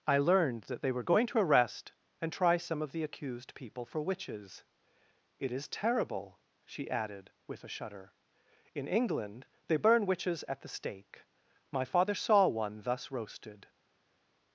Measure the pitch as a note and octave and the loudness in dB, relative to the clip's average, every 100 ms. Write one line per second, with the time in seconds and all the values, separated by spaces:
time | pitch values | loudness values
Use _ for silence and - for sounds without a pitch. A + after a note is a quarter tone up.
0 | - C#3+ C#3+ F#3+ D3+ A#2 - B2 C3+ B2 | 4 4 6 6 4 0 -6 -2 0 0
1 | A2 G#3 A#3+ A#3 E3+ C3+ A#2+ - - _ | 4 4 4 2 6 6 6 -2 -16 _
2 | _ _ E3 - F3+ E3+ - D3+ D3+ E3 | _ _ -6 2 2 2 0 -4 -4 -4
3 | D#3 - C#3+ A#2+ - - A2 B2+ A#2+ D#3 | -6 -4 -6 -6 -10 -14 -10 -10 -6 -4
4 | D3+ F#3 - G#2+ G2 - _ _ _ _ | -2 -4 -6 -8 -10 -18 _ _ _ _
5 | _ _ _ _ C3+ B2+ - - A3 B3 | _ _ _ _ -4 -4 -6 -2 0 0
6 | A#2+ G#2 G2 _ _ _ - - C3+ B2+ | 0 -4 -8 _ _ _ -16 -10 -4 -4
7 | G#2+ G2+ F#2+ _ - A2+ A2 - A2+ G2+ | -4 -8 -14 _ -12 -12 -10 -10 -10 -12
8 | F#2+ _ _ _ _ _ _ - C3+ F#3+ | -16 _ _ _ _ _ _ -8 -2 0
9 | A#3+ D3 G#2 G#2+ - _ - D#3 G#3 A#3 | 0 -2 -4 -10 -18 _ -2 2 4 4
10 | F#3+ F#3 F#3 E3+ - C3+ - - C3 G2 | 2 0 -2 -4 -6 -8 -8 -8 -8 -10
11 | - - _ _ _ _ _ C3+ C3 F3 | -16 -20 _ _ _ _ _ -4 2 2
12 | F#3 G3+ - G#3 F#3 A2+ G#2+ G#2+ A2 B2+ | 2 -2 4 6 6 2 -4 -4 -4 -4
13 | - B2+ A2 - A2+ G#2 - _ _ _ | -4 -6 -6 -10 -16 -16 -20 _ _ _
14 | _ _ _ _ _ | _ _ _ _ _